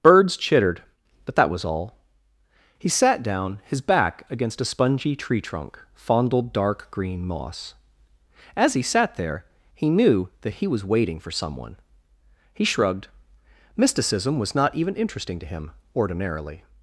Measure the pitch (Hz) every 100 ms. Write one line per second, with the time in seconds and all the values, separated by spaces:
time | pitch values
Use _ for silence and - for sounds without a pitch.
0 | 160 185 196 - - 147 95 85 - _
1 | _ _ - - 87 87 87 80 90 _
2 | _ _ _ _ _ _ _ _ 185 -
3 | 254 240 113 95 95 101 - 139 - 180
4 | 90 - - 120 117 - 127 - 127 135
5 | 151 139 - 113 - 80 64 - - _
6 | - 117 123 123 123 107 101 104 - -
7 | 92 90 90 85 64 - - - _ _
8 | _ _ _ _ - - 277 180 127 233
9 | 233 - 82 76 - _ _ _ 151 175
10 | 233 104 90 _ 113 - 196 117 98 110
11 | 104 80 85 - 82 65 58 - _ _
12 | _ _ _ _ _ - 208 - 101 95
13 | - - _ _ _ _ _ - 262 -
14 | - 104 107 151 101 143 139 147 170 -
15 | 220 - - 87 73 85 76 - _ 135
16 | 101 87 95 78 73 80 _ _